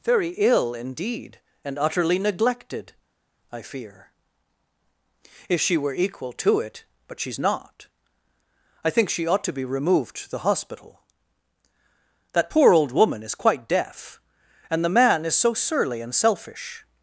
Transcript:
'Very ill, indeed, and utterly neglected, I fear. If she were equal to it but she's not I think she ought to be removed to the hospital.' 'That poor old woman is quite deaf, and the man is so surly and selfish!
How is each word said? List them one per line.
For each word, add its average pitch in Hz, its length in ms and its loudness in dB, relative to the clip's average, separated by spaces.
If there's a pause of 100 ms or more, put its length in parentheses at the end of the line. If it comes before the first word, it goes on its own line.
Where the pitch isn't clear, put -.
'Very 208 340 2
ill, 196 360 2
indeed, 127 640 -8 (240)
and 139 140 -6
utterly 165 400 2
neglected, 196 760 -4 (580)
I 120 100 -10
fear. 107 460 -14 (1400)
If 170 120 0
she - 160 0
were 139 180 -2
equal 160 400 -4
to 190 260 2
it 110 240 -10 (240)
but - 100 -14
she's 123 220 -8
not - 480 -4 (960)
I 160 60 2
think 214 180 2
she 165 180 -4
ought 185 180 0
to 160 80 -4
be 131 120 -6
removed 135 580 0
to - 80 -16
the 123 140 -8
hospital.' - 560 -4 (1300)
'That - 200 0
poor 277 220 8
old 151 200 4
woman 139 300 2
is 110 120 -8
quite 143 340 0
deaf, - 520 -4 (500)
and 165 140 0
the 170 60 0
man 196 340 4
is 160 120 -2
so 233 180 2
surly 156 480 -2
and 120 120 -8
selfish! - 680 -2 (200)